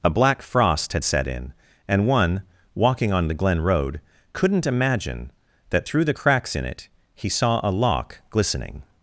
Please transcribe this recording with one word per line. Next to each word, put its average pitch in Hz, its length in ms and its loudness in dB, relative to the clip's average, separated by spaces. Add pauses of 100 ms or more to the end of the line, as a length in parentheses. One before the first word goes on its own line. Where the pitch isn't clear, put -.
A - 60 2
black 123 320 2
frost 95 520 2
had 82 120 -2
set 67 240 0
in, 64 260 -8 (340)
and 101 200 2
one 98 360 2 (320)
walking 120 380 0
on 87 140 2
the 80 80 -2
glen 87 260 2
road 78 400 0 (320)
couldn't 190 340 0
imagine 120 640 -2 (400)
that 85 160 0
through 160 200 0
the 147 100 0
cracks 135 440 0
in 67 100 -2
it - 240 -10 (260)
he - 140 -6
saw 117 340 0
a 101 80 0
loch 95 480 -2 (100)
glistening. 67 540 -2 (180)